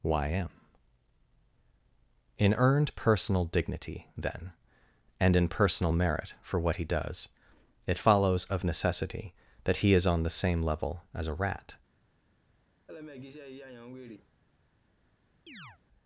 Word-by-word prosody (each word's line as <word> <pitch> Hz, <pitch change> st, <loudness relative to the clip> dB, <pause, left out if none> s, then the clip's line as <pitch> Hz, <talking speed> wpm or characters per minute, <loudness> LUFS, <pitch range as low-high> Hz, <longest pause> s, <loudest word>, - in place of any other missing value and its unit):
Y 75 Hz, -3 st, -1 dB
M. 90 Hz, +1 st, -4 dB, 1.9 s
In 105 Hz, 0 st, +4 dB
earned 135 Hz, +5 st, +2 dB
personal 95 Hz, -5 st, +2 dB
dignity, 85 Hz, -, -5 dB
then, 90 Hz, +2 st, -8 dB, 0.7 s
and 90 Hz, -1 st, +4 dB
in 90 Hz, -1 st, +3 dB
personal 90 Hz, -3 st, +2 dB
merit 85 Hz, -2 st, -2 dB
for 90 Hz, -, -4 dB
what 85 Hz, -1 st, -1 dB
he -, -, -5 dB
does, -, -, -2 dB, 0.6 s
it -, -, -2 dB
follows 100 Hz, -4 st, +4 dB
of 95 Hz, -2 st, -5 dB
necessity 85 Hz, -2 st, +1 dB, 0.3 s
that -, -, 0 dB
he 100 Hz, -2 st, +4 dB
is 90 Hz, +1 st, +5 dB
on 85 Hz, -3 st, +1 dB
the 85 Hz, -, -2 dB
same 85 Hz, 0 st, +3 dB
level 80 Hz, +2 st, -4 dB
as 80 Hz, -, -5 dB
a 80 Hz, -, -4 dB
rat? -, -, -6 dB
90 Hz, 110 wpm, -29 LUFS, 85-100 Hz, 1.9 s, is